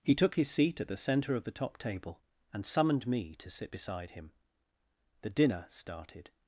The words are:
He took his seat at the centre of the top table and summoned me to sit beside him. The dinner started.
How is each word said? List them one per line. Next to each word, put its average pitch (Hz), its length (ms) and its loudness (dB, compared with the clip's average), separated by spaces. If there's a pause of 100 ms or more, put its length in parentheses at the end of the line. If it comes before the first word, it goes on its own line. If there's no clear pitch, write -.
He 143 120 6
took 185 200 4
his 156 140 2
seat 160 320 2
at - 60 -4
the 98 100 -4
centre 135 380 2
of 113 80 -2
the 113 80 -6
top - 260 -6
table 95 440 -6 (320)
and 101 120 -6
summoned 151 420 2
me 101 280 -2
to - 140 -14
sit - 220 -10
beside 90 420 -8
him. 80 200 -14 (920)
The - 60 -4
dinner 101 380 4
started. - 640 -14 (160)